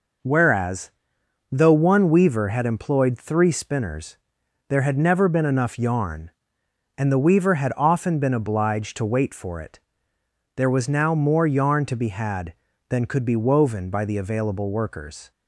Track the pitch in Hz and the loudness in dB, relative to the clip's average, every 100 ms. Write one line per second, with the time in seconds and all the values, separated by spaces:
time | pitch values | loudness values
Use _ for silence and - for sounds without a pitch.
0 | _ _ 127 156 170 104 90 95 - _ | _ _ -2 2 4 2 0 -6 -12 _
1 | _ _ _ _ _ 135 160 156 170 202 | _ _ _ _ _ 2 4 6 4 4
2 | 185 165 185 110 101 120 120 110 - 139 | 4 4 4 2 -2 -2 -2 -4 -2 2
3 | 127 120 - 160 175 - - 143 98 78 | 2 -2 -4 2 2 0 -6 -6 -4 -8
4 | - - _ _ _ _ _ 139 139 139 | -12 -20 _ _ _ _ _ -2 0 0
5 | 165 180 196 165 151 131 120 - 117 120 | 2 2 2 2 0 0 -2 -2 -2 -2
6 | 92 78 82 _ _ _ _ _ _ - | -4 -8 -14 _ _ _ _ _ _ -4
7 | 139 135 151 196 185 160 135 - 147 170 | 0 2 4 4 2 0 -2 0 0 0
8 | 185 156 135 120 107 107 107 107 107 - | 0 -2 0 -2 -2 -2 0 -2 -6 -6
9 | 110 127 139 - 95 85 78 - _ _ | -2 0 -2 -6 -10 -10 -14 -20 _ _
10 | _ _ _ _ _ - 131 131 123 143 | _ _ _ _ _ -2 2 2 0 0
11 | 156 160 147 156 165 139 139 147 139 117 | 0 2 2 2 2 2 2 0 -2 -4
12 | 117 95 107 98 85 - _ _ _ 127 | -4 -4 -4 -4 -8 -14 _ _ _ -2
13 | 120 139 123 117 113 143 143 107 92 101 | -2 -2 -2 0 2 2 2 -2 -4 -4
14 | 104 104 95 110 107 95 101 104 110 - | -2 -4 -4 -4 -4 -4 -4 -4 -6 -8
15 | 76 - - _ | -16 -18 -20 _